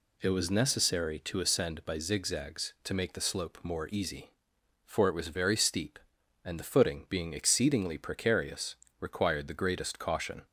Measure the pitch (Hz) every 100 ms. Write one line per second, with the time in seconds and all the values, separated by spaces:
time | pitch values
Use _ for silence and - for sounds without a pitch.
0 | _ _ 98 92 85 101 139 - - 90
1 | 80 78 - 95 87 - 85 78 - 80
2 | 80 104 - 80 71 78 - _ - 95
3 | 90 - - 98 82 - 87 82 78 101
4 | 87 67 - _ _ _ _ _ _ -
5 | 95 85 82 90 92 107 - 90 78 -
6 | _ _ _ _ 92 85 - - 101 73
7 | - 92 82 71 - - 135 135 90 76
8 | - 82 113 107 69 67 - - - _
9 | - - 90 76 73 80 92 90 - -
10 | - 80 - - -